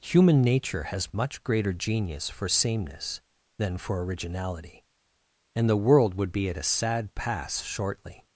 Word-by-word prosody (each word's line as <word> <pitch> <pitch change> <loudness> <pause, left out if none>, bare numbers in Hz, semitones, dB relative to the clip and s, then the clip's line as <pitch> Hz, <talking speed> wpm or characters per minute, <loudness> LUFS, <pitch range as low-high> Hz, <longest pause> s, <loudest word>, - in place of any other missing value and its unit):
Human 175 -5 +7
nature 125 +2 +1
has 90 -3 -5
much 125 +8 -4
greater 110 -7 0
genius 90 -5 -3
for 95 - -6
sameness 110 - +1 0.4
than 95 -4 -3
for 90 -1 -4
originality, 90 -1 -7 0.7
and 115 0 +2
the 105 - +4
world 115 -2 +6
would 100 -2 -2
be 100 +1 -2
at 85 - -6
a - - -8
sad 115 -2 0
pass - - -4
shortly. - - -7
100 Hz, 150 wpm, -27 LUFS, 90-115 Hz, 0.7 s, Human